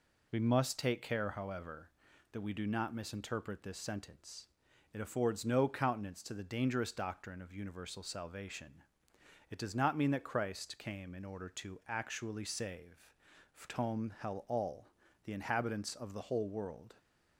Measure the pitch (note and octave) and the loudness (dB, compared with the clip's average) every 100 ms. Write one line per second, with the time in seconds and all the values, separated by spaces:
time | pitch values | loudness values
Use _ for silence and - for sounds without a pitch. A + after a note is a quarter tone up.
0 | _ _ _ A2+ A#2 B2 C3+ - B2+ A#2+ | _ _ _ 4 8 8 6 2 2 2
1 | - A2+ G#2 G#2 G2 F#2 E2+ D#2 E2 _ | 2 0 2 -2 -4 -4 -6 -10 -12 _
2 | - - _ A2+ G#2 G#2 G#2 A2+ A2+ A#2 | -20 -20 _ -4 -2 0 2 2 2 0
3 | G#2+ G#2+ - A2+ G#2 G2 G2 F#2 - G#2 | -4 -6 -2 -2 -2 -6 -6 -6 -4 -4
4 | - D#2 - - - _ _ - _ G#2+ | -6 -16 -14 -14 -16 _ _ -20 _ -6
5 | G#2+ B2+ A#2+ G#2 A2+ B2+ C3+ - C3+ A2 | -2 4 4 4 4 6 6 4 2 2
6 | G2+ F2+ - G#2 F#2 A#2 C3 B2 A2 - | -4 -8 -8 -8 -4 2 4 4 0 0
7 | F#2 F#2 - F#2 F2 F#2+ G2 F2+ F2 G2 | -2 -4 -10 -10 -10 -8 -6 -6 -8 -8
8 | F2+ G2 E2+ F#2+ G2 - D2+ D2+ _ _ | -6 -6 -6 -6 -8 -8 -12 -18 _ _
9 | _ _ - - _ G#2+ A2 A2 C#3+ D3+ | _ _ -20 -20 _ -6 -2 4 4 6
10 | C#3+ C#3 - B2 G2+ F#2+ - - - G2 | 4 4 2 0 0 -2 -10 -8 -8 -6
11 | F#2 F2+ G2 F#2+ F#2 - G2 F#2 - A2+ | -8 -8 -8 -6 -6 -8 -8 -10 -4 -4
12 | A2+ - A2+ G#2+ G#2 - G#2+ E2+ F2 E2 | -2 -4 -4 -4 -4 -4 -4 -6 -14 -20
13 | - _ - - - - - - A#2 A2 | -20 _ -20 -20 -20 -18 -6 0 0 2
14 | A2 G2 A2 G2 - A#2+ F#2+ - - _ | -2 -4 -4 -4 -2 0 0 -6 -16 _
15 | - _ - G2+ - A#2 A#2 G#2+ G2+ - | -20 _ -6 -6 2 4 4 0 -2 -6
16 | G#2 G2 - A#2+ G2+ G#2+ F#2+ C2 A2+ - | -8 -8 0 0 0 -2 -4 -6 -14 -20
17 | _ _ _ | _ _ _